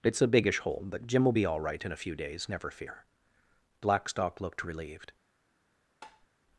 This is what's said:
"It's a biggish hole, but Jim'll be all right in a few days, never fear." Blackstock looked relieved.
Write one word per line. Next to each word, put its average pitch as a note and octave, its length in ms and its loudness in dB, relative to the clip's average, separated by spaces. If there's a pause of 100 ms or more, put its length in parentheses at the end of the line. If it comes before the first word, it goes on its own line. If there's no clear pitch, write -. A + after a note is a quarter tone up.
"It's - 180 2
a C3 60 8
biggish A2 300 6
hole, - 260 -4
but F#2+ 220 -8
Jim'll B2 300 4
be A2 100 4
all D#2+ 160 0
right D#2 240 -4
in F#2 80 -6
a D#2+ 60 -8
few E2+ 180 -8
days, D2+ 340 -8
never E2 220 -6
fear." - 340 -14 (760)
Blackstock G2+ 600 0
looked F2+ 220 -6
relieved. D#2+ 480 -10 (1500)